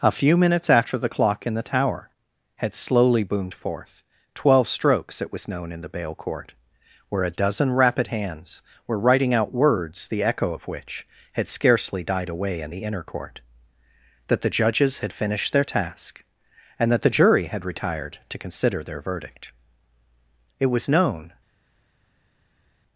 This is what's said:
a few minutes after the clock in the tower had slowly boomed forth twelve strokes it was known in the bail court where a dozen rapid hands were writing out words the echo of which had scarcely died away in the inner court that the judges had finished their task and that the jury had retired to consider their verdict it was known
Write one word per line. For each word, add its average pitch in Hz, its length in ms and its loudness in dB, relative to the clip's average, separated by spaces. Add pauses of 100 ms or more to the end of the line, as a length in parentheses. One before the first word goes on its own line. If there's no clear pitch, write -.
a 117 80 6
few 147 240 2
minutes 175 320 2
after 123 300 4
the 117 120 -2
clock 104 360 0
in 117 80 -2
the 110 80 -2
tower 131 480 -2 (460)
had 107 180 -6
slowly 120 500 4
boomed 95 300 -4
forth - 500 -10 (320)
twelve 131 360 4
strokes - 520 0
it - 120 -6
was - 160 -4
known 87 240 -6
in 82 80 -10
the 80 80 -10
bail 82 260 -6
court 76 380 -8 (560)
where 95 160 0
a 87 60 -2
dozen 104 420 0
rapid 127 340 2
hands 90 540 -6 (260)
were 107 120 -2
writing 127 340 4
out 113 180 0
words 110 560 0
the 101 160 -2
echo 104 300 -2
of - 160 -8
which - 400 -10 (260)
had - 160 -2
scarcely 113 540 2
died 92 260 -2
away 87 320 -4
in 76 100 -8
the 92 140 -8
inner 107 200 -4
court - 380 -12 (880)
that - 140 2
the 117 80 0
judges 117 500 2
had 104 140 -6
finished 104 400 -4
their 139 100 4
task - 640 -4 (520)
and 117 140 2
that 117 120 2
the - 80 4
jury 151 340 4
had 92 200 -6
retired 82 540 -6 (120)
to - 80 -8
consider 95 440 0
their 78 180 -8
verdict - 520 -8 (1080)
it 135 80 2
was 123 220 2
known 117 460 0 (1600)